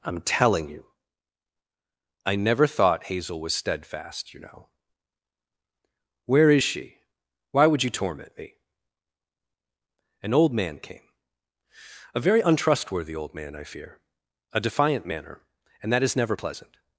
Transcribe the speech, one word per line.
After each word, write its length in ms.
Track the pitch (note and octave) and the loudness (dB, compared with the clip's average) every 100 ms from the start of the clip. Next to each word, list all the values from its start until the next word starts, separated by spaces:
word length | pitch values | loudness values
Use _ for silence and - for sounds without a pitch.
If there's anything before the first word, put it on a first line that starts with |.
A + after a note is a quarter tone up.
'I'm 180 | - F2 | -6 -6
telling 480 | - - B2 F2+ D2+ | -4 2 2 2 -4
you. 180 | D2+ - _ _ _ _ _ _ _ _ _ _ _ _ _ G2 | -12 -18 _ _ _ _ _ _ _ _ _ _ _ _ _ -2
I 100 | G2+ | 0
never 320 | G#2 A#2+ D3 | 2 2 2
thought 360 | - F#2+ E2 | 4 4 4
Hazel 360 | - F#2 E2+ E2 | -4 -8 -6 -8
was 140 | D#2+ | -6
steadfast, 800 | - - D#2 D2+ D#2 E2 - - | -4 -4 -6 -8 -12 -10 -14 -16
you 60 | C#2 | -18
know.' 300 | - - - _ _ _ _ _ _ _ _ _ _ _ _ _ _ _ - | -20 -20 -20 _ _ _ _ _ _ _ _ _ _ _ _ _ _ _ 0
'Where 240 | C#3 D#3 | 6 6
is 140 | D3 | 6
she? 360 | - - C2+ _ _ _ _ _ _ | 2 -6 -12 _ _ _ _ _ _
Why 140 | C3+ D#3 | 4 4
would 160 | D3 | 4
you 80 | B2 | -2
torment 460 | - F#2+ D2+ - - | -2 -6 -6 -14 -16
me?' 200 | D#2+ _ _ _ _ _ _ _ _ _ _ _ _ _ _ _ _ _ | -18 _ _ _ _ _ _ _ _ _ _ _ _ _ _ _ _ _
'An 120 | G2+ | 0
old 180 | C3 D#3+ | 2 2
man 260 | A#2 F2+ D2 | 2 -4 -6
came. 300 | - - _ _ _ _ _ _ _ - - - - | -16 -20 _ _ _ _ _ _ _ -20 -20 -20 -8
A 60 | - | -2
very 200 | C#3+ A3+ | 2 4
untrustworthy 760 | F3 D#3 - C#3+ - F#2 D#2+ | 4 4 4 2 0 -6 -6
old 200 | D#2 D2+ | -8 -8
man, 200 | D#2 D2 | -10 -12
I 100 | D2 | -12
fear. 360 | D2 D2+ D2 - _ _ _ _ _ | -14 -14 -16 -20 _ _ _ _ _
A 80 | A2 | -4
defiant 460 | G#2+ - D3 C3 E2+ | -2 0 0 0 -4
manner, 360 | D#2+ C#2+ - _ _ _ _ | -8 -10 -20 _ _ _ _
and 100 | G#2+ | -2
that 100 | B2 | 0
is 140 | C3 C3+ | 2 0
never 200 | A2+ | 0
pleasant. 440 | G#2 E2 C#2+ - _ _ | -2 -6 -10 -18 _ _